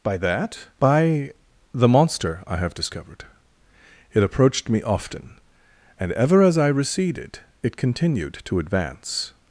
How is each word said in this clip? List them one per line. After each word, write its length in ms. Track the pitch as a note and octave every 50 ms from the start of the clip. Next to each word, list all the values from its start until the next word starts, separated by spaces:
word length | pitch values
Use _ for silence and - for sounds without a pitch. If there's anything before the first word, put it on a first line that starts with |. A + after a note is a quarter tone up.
| _
"By 140 | G#2+ G2
that?" 520 | F2 F#2+ F2+ F2 A#2 G3+ A#3 - - - _ _ _
"By 540 | C#3 C3 C#3+ D#3 E3 E3 D#3+ D3 C#3 - - _ _ _ _ _ _ _ -
the 140 | B2 A#2+
monster 560 | A#2+ B2 C#3 D#3+ D#3+ - - - F2 D#2+ F2+ -
I 100 | - F#2
have 160 | E2 F2+ E2+ -
discovered. 520 | - E2 - - E2+ - - D#2 - - - _ _ _ _ _ _ _ _ _ _ _ - - _ _ _
It 120 | - A2 G2+
approached 440 | F#2+ - - C3 C3+ - - -
me 140 | - A2+ G#2+
often, 580 | - A2+ G2+ E2+ - - - - - - - _ _ _ _ _ _ _ _ _ _ _ _ _
and 120 | F#2 F2 -
ever 280 | - A#2+ C#3+ F#3 G3
as 160 | G3 F#3 E3
I 100 | E3 D3
receded, 720 | D3 C#3+ C#3 C#3+ - - - F#3+ F3+ D#3+ - - - - - - _ _ _
it 160 | - A#2+ -
continued 640 | - - B2+ A#2+ - E3 E3+ D3+ G2+ D2+ C#2 - - -
to 140 | - G2+ F2+
advance. 760 | D#2+ E2 G2+ F#2+ E2+ C2+ - - - - - - - - _ _ _ _